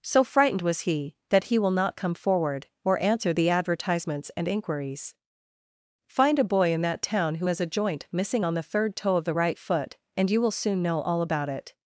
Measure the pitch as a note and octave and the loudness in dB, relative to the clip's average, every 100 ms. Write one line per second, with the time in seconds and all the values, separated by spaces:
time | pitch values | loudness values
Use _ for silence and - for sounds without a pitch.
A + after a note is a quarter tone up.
0 | - C4 B3+ C#4 C#4 F#3 F3 E3+ - D#3 | 4 2 4 4 2 2 -2 -2 -2 -2
1 | D3 _ _ G3 - A#3 G3 F#3 F#3+ - | -4 _ _ 0 2 2 2 2 -2 -2
2 | F3+ E3+ G3+ F#3 D#3 C#3 - _ F#3+ F#3+ | -6 -2 0 0 0 -4 -10 _ -2 0
3 | G3 A3+ F3+ E3 E3+ F3 F3+ E3+ - E3+ | 2 0 0 2 2 2 0 -4 0 -2
4 | E3+ D3 - - E3+ G#3 - D3 C#3 C#3 | -2 -6 -6 -4 -2 -2 -4 -4 -4 -8
5 | - _ _ _ _ _ _ _ _ _ | -10 _ _ _ _ _ _ _ _ _
6 | _ - C#4 D4 G#3 G3 F3 E3 E3+ E3+ | _ 2 4 4 2 4 2 2 -2 -2
7 | - G#3+ E3 D#3+ F3+ E3+ E3+ - G#3 D3+ | -4 -2 -2 -2 -2 -2 -2 -2 -2 -4
8 | - F3 G3 A#3+ F3 E3 D#3+ G#3 A3 - | -4 -4 -2 0 0 -2 -2 -2 -2 -2
9 | G#3 F3+ E3 D#3+ E3+ - - E3+ - - | 0 0 0 0 0 -2 -2 -2 -2 -12
10 | _ - F#3+ A3 A#3 - G#3 F#3+ F3 E3 | _ -2 2 2 0 0 -2 0 0 0
11 | - E3+ E3+ D#3 C#3+ C3+ - _ _ | 0 -2 0 -2 -2 -6 -10 _ _